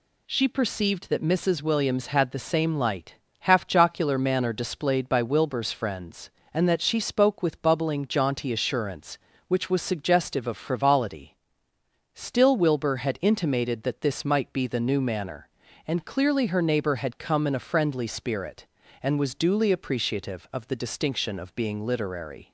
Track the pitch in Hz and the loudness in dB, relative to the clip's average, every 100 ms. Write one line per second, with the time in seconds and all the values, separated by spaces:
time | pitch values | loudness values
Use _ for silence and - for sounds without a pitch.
0 | _ _ _ - 269 - 240 - 208 196 | _ _ _ -2 0 0 -2 0 0 -2
1 | - 143 156 180 190 160 156 151 139 127 | -2 -2 2 0 0 0 0 2 2 0
2 | - 143 131 127 - 160 160 151 120 95 | 0 2 2 -2 -2 0 0 0 -2 -2
3 | - - _ _ - 185 - 180 170 - | -10 -20 _ _ 4 4 4 4 4 2
4 | 151 135 135 131 120 107 120 - 143 135 | 0 2 2 2 0 -2 -6 -2 0 0
5 | 127 127 120 147 156 131 110 - 107 95 | 2 0 2 2 2 -2 -6 -4 -6 -4
6 | 87 - - _ _ 156 175 170 - 226 | -10 -14 -20 _ _ 0 2 2 0 -2
7 | - - 208 208 170 - 160 160 160 147 | -2 2 2 2 -4 0 2 2 0 -2
8 | 139 147 135 135 135 113 - 127 104 82 | -2 0 0 0 -4 -4 -2 -2 -4 -8
9 | - - _ _ _ 185 - 185 - 170 | -14 -20 _ _ _ -2 0 -2 -2 -4
10 | - 175 - 139 117 104 - 127 139 143 | 2 2 2 -6 -4 -8 -6 0 4 4
11 | 110 78 69 _ _ _ _ _ _ _ | 0 -8 -16 _ _ _ _ _ _ _
12 | _ - - 233 262 247 170 147 143 131 | _ -18 -4 4 4 6 4 4 0 0
13 | 139 - 196 214 156 123 120 113 127 - | -2 0 0 2 0 0 0 -2 -4 -2
14 | 151 - 143 143 - 135 127 120 120 139 | -2 -2 0 0 0 -4 -2 -2 0 0
15 | 127 110 95 73 - _ _ - - 170 | 0 -2 -4 -10 -18 _ _ -16 -6 -6
16 | - - 277 277 226 180 165 151 147 131 | -4 -2 0 2 0 0 2 2 0 -2
17 | 131 - - 151 151 135 - 165 151 131 | -4 -6 -2 0 0 -2 -2 0 0 -2
18 | 117 - 127 104 82 - - _ _ - | -6 -6 -4 -4 -6 -12 -20 _ _ -6
19 | 139 143 139 - 170 208 220 180 - 127 | -2 0 -2 0 0 2 2 0 -2 -4
20 | - 101 104 92 - 127 - 123 123 - | -2 -4 -6 -10 -8 -10 -6 -6 -6 -2
21 | 147 127 - 98 92 - 110 104 110 123 | -4 -2 -6 -6 -8 -4 -4 -2 -4 -2
22 | 98 90 78 67 - | -4 -6 -10 -12 -16